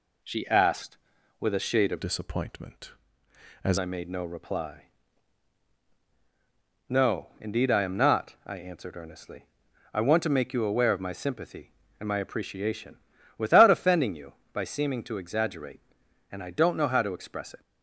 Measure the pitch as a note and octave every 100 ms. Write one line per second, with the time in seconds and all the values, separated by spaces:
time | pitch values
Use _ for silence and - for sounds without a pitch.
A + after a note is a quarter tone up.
0 | _ _ - A2+ - G#2+ F2+ - - _
1 | _ _ _ _ A2+ G2 - A#2 G2+ F2
2 | F2+ - - - D#2 - - - - -
3 | _ _ _ _ - - F#2+ F#2+ F#2 F2+
4 | F2 F#2 F2 E2+ - F2+ D#2 D2+ _ _
5 | _ _ _ _ _ _ _ _ _ _
6 | _ _ _ _ _ _ _ _ _ C3
7 | B2+ F2 - - A2 A2+ B2+ G#2+ F#2+ F#2+
8 | C#3 A2 - - - F#2+ F2 F2 F2+ F2
9 | D#2+ D#2+ - D2 _ _ _ _ _ G#2
10 | A#2 E3 E3 C#3 B2 B2 A2 A2 A#2+ F#2+
11 | F#2 F2+ C#3+ B2 E2+ E2 - _ _ _
12 | G#2+ G2+ F#2+ A2+ G2 F#2+ G#2+ G#2 - -
13 | _ _ - - A2 F3 A3 F3+ F3+ F3
14 | A#2+ D#2+ C#2 _ _ G2+ G2 - D3 B2+
15 | - G#2+ F2 G#2+ A2 F2 D2 C#2 _ _
16 | _ _ _ G2 F2+ F2+ E3+ E3+ C#3+ B2+
17 | G#2 F2+ - D#2 - - _ _